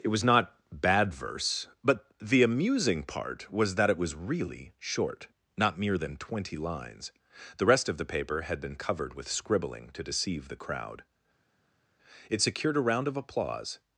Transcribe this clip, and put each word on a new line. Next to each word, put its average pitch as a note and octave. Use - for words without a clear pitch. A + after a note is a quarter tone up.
It -
was G#2+
not A#2+
bad F#2
verse, B1
but -
the A2
amusing B2
part -
was G2+
that G2+
it F2
was E2
really D2+
short, -
not G#2
mere G2+
than D2+
twenty F#2+
lines. C2+
The G2
rest B2
of E2+
the D2+
paper D2
had E2
been C#2+
covered D2
with C2
scribbling B1+
to -
deceive D2
the -
crowd. A1
It A2
secured D3
a D3
round A#2+
of C#3
applause. C2+